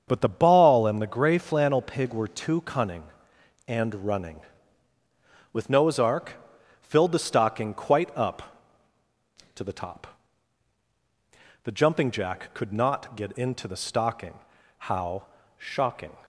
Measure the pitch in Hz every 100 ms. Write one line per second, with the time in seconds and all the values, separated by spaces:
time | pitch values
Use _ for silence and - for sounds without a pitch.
0 | _ 123 127 92 170 180 165 123 110 107
1 | 104 117 147 175 - 151 143 135 - 135
2 | 127 113 107 - - 165 - 139 104 85
3 | 78 - _ _ _ _ - 117 113 104
4 | 101 101 85 78 - _ _ _ _ _
5 | _ _ _ - _ 113 - 135 160 143
6 | 117 151 - - - _ _ _ _ 151
7 | 175 165 - 127 110 - 107 101 - 147
8 | 175 - 104 - - - _ _ _ _
9 | _ _ _ - _ - 98 - 90 -
10 | - _ _ _ _ _ _ _ _ _
11 | _ _ _ _ - _ - 101 151 156
12 | 135 110 92 92 - - 107 107 127 143
13 | - 107 101 - 127 123 104 92 - 117
14 | 113 - 90 - _ _ _ _ - 92
15 | 87 95 - _ _ _ - - 127 -
16 | 78 -